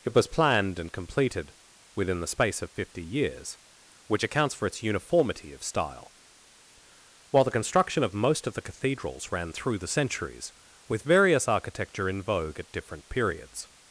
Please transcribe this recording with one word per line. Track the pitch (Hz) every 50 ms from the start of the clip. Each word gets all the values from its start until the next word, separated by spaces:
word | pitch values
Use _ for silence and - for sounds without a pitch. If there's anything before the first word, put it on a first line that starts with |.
| _
It | 120 113
was | 127 107
planned | - - - 160 147 127 107 98 98 90 87
and | 82 82
completed | - 98 90 - - 143 139 123 - 95 78 73 - - - - - - - - -
within | 101 98 90 92 87
the | 85 - -
space | - 127 104 90 - -
of | -
fifty | - - 92 - - 95 85
years, | 82 107 147 135 80 - - 87 - - - - - - - - - - - -
which | - 107 101 -
accounts | 110 - 147 151 135 -
for | - 107
its | 92 - -
uniformity | - 110 104 92 - - - 175 147 104 - - - 76
of | 69 -
style; | - - - 101 82 73 65 62 - - - - - - - - - - - - - - - - - - - - - - - - - -
while | - 135 131
the | 123 -
construction | 117 107 - - 185 185 - - 165
of | 131 98
most | 92 104 110 135 156 - -
of | 123 -
the | - -
cathedrals | - - - - 131 135 - - 76 65 - - -
ran | 101 87 87 82 78
through | - - 135 113
the | 95 90
centuries | - - 151 143 127 - - 87 69 60 58 - - - - - - - - -
with | - 120 107 -
various | 139 170 190 196 185 165 135 -
architecture | - 110 95 - - - - 98 - - - 98 95
in | 95 98 92
vogue | 113 104 90 80 78 - -
at | 85 -
different | - - - - 85 76 - -
periods. | - 127 117 98 80 64 62 - - - - - - - - -